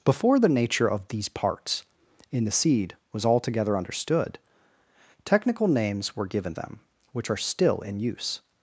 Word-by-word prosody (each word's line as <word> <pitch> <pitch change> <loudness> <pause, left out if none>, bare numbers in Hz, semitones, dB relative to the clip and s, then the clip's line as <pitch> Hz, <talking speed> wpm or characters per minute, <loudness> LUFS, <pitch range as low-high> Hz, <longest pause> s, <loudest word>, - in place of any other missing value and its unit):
Before 230 - +5
the 230 - +6
nature 120 -4 +3
of 100 -2 -3
these 105 -4 -4
parts - - -2 0.5
in 120 -3 0
the 105 - -2
seed 110 - +3 0.2
was 110 +1 -3
altogether 115 -3 +2
understood, 90 -2 -2 0.9
technical 215 +1 +3
names 105 - 0
were 105 - -3
given 95 -3 -4
them, - - -11 0.3
which - - -5
are - - 0
still - - +1
in 100 0 -8
use. 115 +1 -4
115 Hz, 155 wpm, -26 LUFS, 105-135 Hz, 0.9 s, the